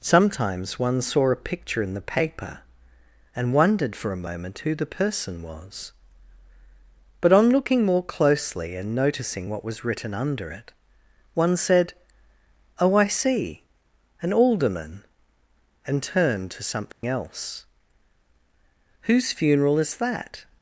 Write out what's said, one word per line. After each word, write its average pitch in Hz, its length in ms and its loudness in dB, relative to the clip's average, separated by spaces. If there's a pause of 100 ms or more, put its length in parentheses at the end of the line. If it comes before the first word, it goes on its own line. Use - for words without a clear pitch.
Sometimes 117 760 2
one 127 200 0
saw 135 300 2
a 123 60 4
picture - 480 -6
in 95 100 -4
the 98 80 -6
paper - 600 -4 (760)
and 123 180 -2
wondered 160 420 2
for - 160 -6
a 90 160 -6
moment 87 340 -8
who 156 140 -4
the 151 120 -4
person 123 560 -4
was; 80 500 -14 (1300)
but 175 140 6
on 226 160 8
looking 262 340 2
more 180 200 2
closely 92 760 0
and 104 180 -4
noticing 123 540 -2
what 107 160 -6
was 110 200 -8
written 117 300 -4
under 113 380 -4
it, 104 200 -16 (640)
one 175 220 2
said, 180 380 2 (840)
"Oh, 185 160 4
I 208 140 4
see, 147 560 -2 (580)
an 175 100 -2
alderman," 117 720 2 (800)
and 139 160 -2
turned 117 520 -2
to - 180 -8
something - 380 -8
else. - 580 -8 (1300)
"Whose 240 320 2
funeral 143 480 2
is - 160 -4
that?" - 480 -6 (180)